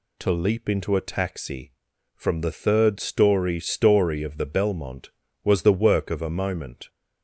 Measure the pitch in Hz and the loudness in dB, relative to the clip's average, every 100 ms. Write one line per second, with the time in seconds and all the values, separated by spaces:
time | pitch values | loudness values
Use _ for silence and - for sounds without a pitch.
0 | _ _ 104 87 92 113 - 98 95 98 | _ _ -2 0 0 -2 -2 -4 0 -2
1 | - - 90 - - 67 67 _ _ _ | -2 -6 -6 -6 -12 -12 -12 _ _ _
2 | _ _ 101 82 82 - 104 107 110 98 | _ _ -4 -2 -4 -2 0 2 2 0
3 | - - 104 98 90 85 - - 110 104 | -8 2 4 4 0 -4 -6 2 4 4
4 | 87 76 76 73 73 95 104 90 67 65 | 2 -2 -6 -6 -4 -2 -2 -4 -8 -12
5 | - _ _ _ 104 101 107 95 107 87 | -16 _ _ _ 0 4 4 4 4 2
6 | - 78 80 85 98 87 67 62 - _ | 0 -6 -4 -4 -4 -4 -8 -14 -20 _
7 | _ _ | _ _